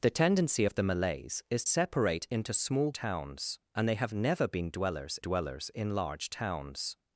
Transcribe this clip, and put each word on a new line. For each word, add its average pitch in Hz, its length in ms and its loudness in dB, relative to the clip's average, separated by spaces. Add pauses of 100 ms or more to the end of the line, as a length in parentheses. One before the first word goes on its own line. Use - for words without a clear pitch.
The 123 80 6
tendency 165 560 4
of 101 120 2
the 104 80 2
Malays 90 680 0
is 120 160 0
separate 110 640 2
into 113 220 -2
small 139 420 0
towns, 80 680 -6 (140)
and 110 140 2
they 113 80 4
have 110 180 -2
never 117 360 2
been 85 200 -2
dwellers 82 500 -4
dwellers 85 560 -2
in 104 220 -2
large 78 340 -4
towns. 73 680 -6 (200)